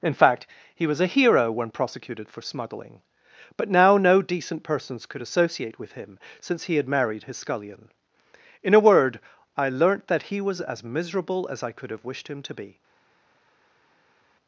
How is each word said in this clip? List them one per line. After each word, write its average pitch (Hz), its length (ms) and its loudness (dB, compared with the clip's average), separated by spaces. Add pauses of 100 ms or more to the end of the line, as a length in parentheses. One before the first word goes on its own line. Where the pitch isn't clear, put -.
In - 120 -2
fact, 127 340 4 (260)
he 165 140 -2
was 147 120 -2
a 180 80 2
hero 180 440 2
when 117 180 -4
prosecuted 117 600 -8
for - 120 -16
smuggling; 110 600 -12 (540)
but - 140 -6
now 190 280 6
no 190 260 6
decent 175 400 -8
persons 135 420 -6
could - 160 -12
associate 135 560 -2
with 107 140 -14
him, 101 260 -16 (220)
since 170 240 -8
he 165 140 -2
had 135 100 -2
married 123 380 -2
his 135 120 -14
scullion. 104 520 -10 (760)
In 190 100 4
a 214 60 10
word, 156 400 6 (360)
I 139 140 0
learnt 160 380 2
that 165 160 -2
he 202 180 -6
was 196 180 -4
as 123 240 -10
miserable 170 680 -6
as 127 100 -10
I 120 100 -6
could 117 200 -14
have 110 120 -10
wished 127 260 -12
him 143 120 -12
to 135 140 -14
be." 101 220 -14 (1700)